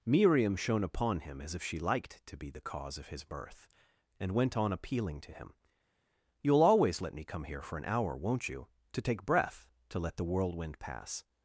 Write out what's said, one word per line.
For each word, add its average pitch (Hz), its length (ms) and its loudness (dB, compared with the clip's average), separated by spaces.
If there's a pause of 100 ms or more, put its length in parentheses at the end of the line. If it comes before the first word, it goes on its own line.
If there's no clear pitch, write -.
Miriam 135 500 6
shone 107 280 0
upon 101 360 0
him 71 220 -10
as 78 120 -8
if 87 100 -6
she - 140 -6
liked 95 480 -4
to - 100 -14
be 71 140 -10
the 67 120 -14
cause 69 360 -8
of 71 120 -14
his 71 140 -12
birth - 440 -12 (520)
and 92 120 -2
went 120 260 2
on 107 160 2
appealing 87 480 -4
to - 100 -18
him: - 220 -14 (880)
"You'll 143 200 6
always 170 380 6
let - 140 -4
me 78 100 -8
come 80 200 -6
here 73 180 -8
for - 140 -8
an 73 80 -6
hour, 101 320 0
won't 110 320 -2
you, 65 200 -10 (240)
to - 80 -2
take 104 260 -2
breath - 420 0 (200)
to 92 100 -4
let 85 180 -2
the 90 80 -2
whirlwind 87 540 -2
pass? - 460 -10 (200)